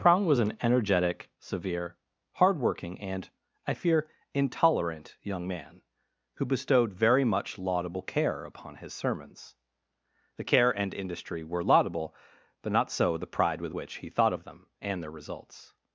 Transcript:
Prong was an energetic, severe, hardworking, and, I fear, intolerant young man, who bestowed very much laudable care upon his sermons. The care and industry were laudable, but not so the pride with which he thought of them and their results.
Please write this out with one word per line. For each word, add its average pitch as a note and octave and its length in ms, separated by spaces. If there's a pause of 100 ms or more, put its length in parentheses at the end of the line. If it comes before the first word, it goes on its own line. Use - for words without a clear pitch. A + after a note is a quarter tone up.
Prong F#3 240
was D3+ 140
an A2 240
energetic, G2 680 (100)
severe, F2 580 (380)
hardworking, B2+ 640
and, F#2+ 260 (400)
I C3+ 60
fear, D#3+ 360 (220)
intolerant A#2 920
young F#2 240
man, D#2+ 360 (540)
who C3+ 100
bestowed B2 480
very A#2 320
much G2+ 320
laudable F2+ 420
care F2+ 460
upon - 320
his E2+ 160
sermons. D#2 600 (840)
The G#2+ 60
care B2 260
and G2+ 240
industry F2 500
were F2 180
laudable, F2+ 520 (480)
but G#2+ 100
not A#2+ 180
so F2 280
the E2+ 80
pride E2 340
with E2 140
which D#2+ 240
he - 140
thought A2+ 240
of E2+ 120
them E2 220 (160)
and G2 200
their D#2 100
results. - 640 (200)